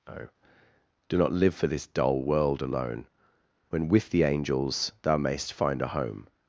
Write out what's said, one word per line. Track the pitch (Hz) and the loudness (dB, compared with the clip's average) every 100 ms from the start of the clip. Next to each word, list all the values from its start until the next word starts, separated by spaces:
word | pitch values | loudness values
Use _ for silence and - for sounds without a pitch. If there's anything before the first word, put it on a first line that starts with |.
| - | -16
Oh, | - - _ _ _ _ _ _ _ _ | -16 -16 _ _ _ _ _ _ _ _
do | 90 | 2
not | 80 | 2
live | 90 92 | 4 2
for | - 76 | 2 -2
this | 73 - | -2 -4
dull | - 65 67 | 0 0 0
world | 65 76 73 69 | 0 2 2 0
alone, | 67 65 62 58 60 _ _ _ _ _ _ | -2 -4 -4 -6 -12 _ _ _ _ _ _
When | 82 80 | -4 4
with | 107 - | 2 4
the | 87 | 2
Angels | 76 73 69 67 67 - - _ | 2 2 0 -2 -2 -4 -8 _
thou | 78 76 | 0 0
mayst | 71 73 - | 0 -4 -8
find | - 73 67 | -4 -2 -2
a | 64 | -4
home. | 73 60 50 53 _ | -4 -6 -8 -18 _